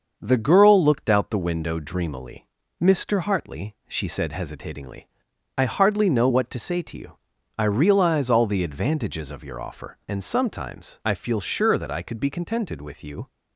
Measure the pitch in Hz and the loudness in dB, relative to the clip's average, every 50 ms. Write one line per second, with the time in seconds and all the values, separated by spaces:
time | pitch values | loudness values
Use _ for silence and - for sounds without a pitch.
0 | _ _ _ _ - 101 127 117 107 139 170 190 208 208 214 190 160 143 147 - | _ _ _ _ 0 2 2 2 4 4 6 8 8 8 8 6 6 4 2 2
1 | _ - 104 104 104 _ - 101 85 87 85 82 80 82 82 82 76 71 85 90 | _ 2 2 2 2 _ -2 0 0 0 0 0 -2 -2 -4 -4 -6 -4 -2 -2
2 | 87 82 69 64 64 60 57 - _ _ _ _ _ _ _ _ 170 185 190 - | -2 -2 -4 -8 -10 -12 -14 -16 _ _ _ _ _ _ _ _ 4 4 4 2
3 | - - 208 190 156 202 202 - _ - 67 73 90 107 _ _ _ _ - - | 0 -2 -2 -2 0 -2 -2 -2 _ -8 -8 -8 -8 -8 _ _ _ _ -8 -6
4 | - 92 - - 87 76 73 85 87 71 76 69 - 82 73 73 69 64 53 53 | -4 -4 -2 -2 -2 -2 -2 -6 -6 -6 -8 -10 -10 -10 -8 -8 -10 -12 -14 -16
5 | - _ _ _ _ _ _ _ _ _ _ - 135 123 - - 196 208 202 208 | -18 _ _ _ _ _ _ _ _ _ _ -2 -2 0 2 2 2 2 4 2
6 | 214 190 139 117 120 131 120 127 127 _ - 117 - - 175 180 - - - - | 2 2 4 4 4 4 4 2 0 _ -6 -6 -4 -4 -4 -6 -6 -8 -12 -12
7 | - - - _ _ _ _ _ _ _ _ - 107 104 101 113 160 202 196 202 | -12 -14 -16 _ _ _ _ _ _ _ _ -2 0 0 2 4 4 4 6 4
8 | 185 170 160 151 131 117 120 117 117 101 104 92 87 78 71 71 95 131 160 147 | 4 4 2 0 2 2 4 2 4 2 2 0 0 -2 -2 -2 -2 0 0 0
9 | 120 87 - 80 76 67 73 64 - 69 62 58 58 53 - - 57 - - _ | -2 -4 -4 -6 -8 -8 -10 -12 -10 -10 -10 -8 -10 -10 -10 -12 -14 -14 -14 _
10 | _ - 104 98 95 - - 247 262 220 - - 67 58 - - - - - _ | _ -6 -4 -4 -4 -2 0 0 0 0 -4 -6 -8 -8 -10 -14 -16 -18 -20 _
11 | _ 110 101 - - 123 117 104 - - - - 208 226 185 107 82 69 71 80 | _ -2 -2 -2 -2 -4 -2 -2 -2 -4 -2 0 0 0 0 0 -2 -4 -6 -6
12 | 90 - 120 107 127 143 - 170 175 - 226 240 214 - 82 69 73 73 - - | -6 -8 -6 -4 -4 -4 -4 -4 -6 -4 -4 -4 -4 -4 -6 -8 -8 -12 -12 -12
13 | - 147 73 76 123 _ _ _ _ _ _ | -12 -10 -8 -10 -10 _ _ _ _ _ _